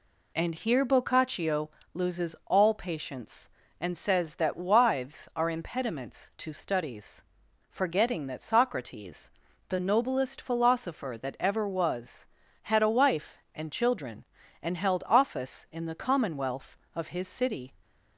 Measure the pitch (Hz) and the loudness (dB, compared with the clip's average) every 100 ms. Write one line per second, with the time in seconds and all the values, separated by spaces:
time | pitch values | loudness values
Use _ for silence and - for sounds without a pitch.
0 | _ _ _ - 170 160 220 247 254 262 | _ _ _ -2 -2 -2 2 2 6 4
1 | 254 254 262 - 160 151 151 _ - 180 | 4 2 2 0 0 0 -2 _ -12 -2
2 | 180 170 170 - _ 190 214 214 185 156 | -2 0 -4 -4 _ 4 4 2 -6 -6
3 | - 131 - - - _ _ _ 175 175 | -6 -10 -10 -16 -18 _ _ _ -4 -2
4 | - 185 160 - 156 - 180 214 247 143 | 0 0 0 0 0 0 4 6 6 2
5 | 127 - - - 165 165 160 254 247 151 | -4 -12 -10 -2 -2 -2 -4 -4 -4 -4
6 | 123 - - - - 147 - 190 156 110 | -8 -12 -18 -12 -12 -10 -2 -2 -2 -10
7 | - - _ _ _ _ _ - 180 175 | -14 -18 _ _ _ _ _ -4 -2 2
8 | 240 190 135 127 - 226 254 135 - 113 | 2 0 -4 -8 2 4 4 -2 -6 -12
9 | 98 76 - _ _ _ _ 185 185 214 | -12 -14 -18 _ _ _ _ -2 2 2
10 | 240 262 262 - - 240 240 247 - 151 | 2 0 -2 -4 -4 2 4 4 -2 -8
11 | 135 117 135 131 190 208 208 185 170 123 | -8 -6 -8 -2 -2 0 -2 0 0 0
12 | 120 - - _ _ _ - 220 214 226 | -6 -16 -18 _ _ _ 0 4 4 4
13 | 277 160 - - _ - 156 - 240 240 | 4 4 -4 -20 _ -10 -8 0 0 0
14 | 131 104 - _ - _ 165 175 196 185 | -6 -12 -18 _ -20 _ -4 0 0 0
15 | - 240 277 147 127 - - 165 165 165 | 4 4 4 -4 -6 -10 -12 -8 -6 -4
16 | - 277 208 143 131 131 - - _ 170 | 0 2 2 0 -4 -4 -10 -20 _ -8
17 | 156 175 185 - 254 175 127 - _ _ | -4 -6 -6 -2 -2 -2 -10 -16 _ _
18 | _ | _